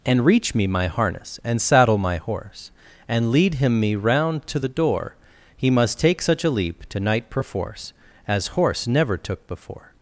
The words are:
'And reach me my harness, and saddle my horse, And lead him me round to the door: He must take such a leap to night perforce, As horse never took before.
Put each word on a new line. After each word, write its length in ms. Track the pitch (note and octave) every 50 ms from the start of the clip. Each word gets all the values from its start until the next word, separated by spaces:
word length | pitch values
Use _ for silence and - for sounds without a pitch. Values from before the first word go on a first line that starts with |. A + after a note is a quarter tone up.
| _
'And 200 | C3 B2+ B2 A#2+
reach 300 | D#3 G#3+ A#3+ - - -
me 120 | A2+ G2+
my 200 | F#2+ F#2+ F2+ F#2
harness, 520 | F2 - - A2+ F#2 - - - - - - -
and 180 | A#2 A#2 A2+
saddle 360 | - - D3 C3 B2+ A2+ G#2+
my 200 | G2+ F#2+ F2+ F2
horse, 540 | D#2+ - - G#2+ F#2 - G2 - - - - _ _ - - - - -
And 240 | - A#2 A#2 A#2 A2+
lead 240 | A#2+ D3+ F#3 G3 D#3+
him 240 | B2+ C#3 B2+ A#2 A2+
me 160 | G#2+ G#2 G#2
round 520 | G2+ G2+ A2+ B2 D3 D#3+ E3 D#3+ D3+ -
to 120 | - - D3
the 100 | C3 C3
door: 480 | B2+ D#3+ E3 D3 G2+ E2+ - - - _ _ - - - - - _
He 140 | - C3 C3
must 280 | B2+ A#2+ A#2+ A2 - -
take 240 | - D#3+ F3+ -
such 220 | - - E3 - -
a 60 | E3
leap 360 | C3+ G#2+ F2+ E2 E2+ - - -
to 100 | - G2+
night 300 | G2 G#2 A2 A#2 - _
perforce, 600 | - C3 C3 - - G2 F2 - G2+ - - - _ _ - - - - -
As 220 | - G#2 G2+ - -
horse 380 | - F3+ F3+ B2+ E2+ - -
never 300 | A#2 A#2+ D3 D#3+ A#2+ F#2+
took 320 | E2+ - - G2 - _ -
before. 440 | F2+ - - - - - - - _ _